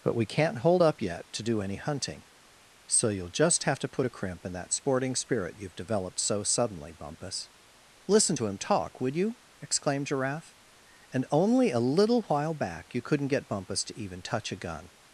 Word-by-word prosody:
But - - 0
we 115 -1 +1
can't 150 +10 +1
hold 175 +1 +6
up 155 -2 +5
yet 90 -6 -6
to 115 - -4
do 115 -1 0
any 100 0 -5
hunting; 145 +4 -5 0.6
so 120 - +5
you'll 90 -4 -5
just 160 - +4
have 150 -6 0
to 140 - -3
put 140 -2 -1
a 125 - -1
crimp 90 -4 -9
in 95 - -7
that 90 -1 -9
sporting 130 -1 +1
spirit - - -2
you've - - -13
developed 100 -5 -5
so 105 -2 +1
suddenly, 100 - 0
Bumpus." - - -9 0.6
"Listen 195 -4 +6
to 115 -6 -1
him 100 -1 -6
talk, - - -1
would 130 +2 -2
you?" 210 +7 -1 0.2
exclaimed 145 -1 0
Giraffe; 140 +3 -3 0.6
"and 130 -1 -1
only 220 - +5
a - - 0
little 205 - +4
while 155 -1 0
back 90 - -7
you 125 -1 -3
couldn't 140 -1 0
get 140 -2 0
Bumpus 100 -4 -3
to - - -12
even 90 -3 -10
touch - - -4
a - - -6
gun. - - -10
130 Hz, 200 wpm, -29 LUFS, 105-155 Hz, 0.6 s, hold